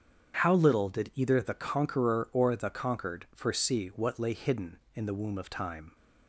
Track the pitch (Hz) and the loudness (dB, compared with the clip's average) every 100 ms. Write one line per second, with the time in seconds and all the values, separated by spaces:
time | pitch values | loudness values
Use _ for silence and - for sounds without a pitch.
0 | _ _ _ - 170 185 160 113 98 95 | _ _ _ 0 4 6 6 6 2 -2
1 | 104 - 127 131 - - - 139 147 139 | -4 -2 2 2 2 -6 -4 -2 0 2
2 | 120 113 - 127 123 117 101 - 127 120 | 2 2 0 2 2 2 -6 -4 -4 -4
3 | 92 87 - - 120 - - 123 92 104 | -6 -8 -14 -4 -4 -2 0 -2 -4 -4
4 | 117 - 117 110 - 120 85 85 _ - | -4 -2 -4 -2 -2 -2 -4 -12 _ -6
5 | 107 101 107 98 - - 92 82 80 _ | -4 -4 -4 -6 -8 -8 -8 -8 -16 _
6 | _ _ | _ _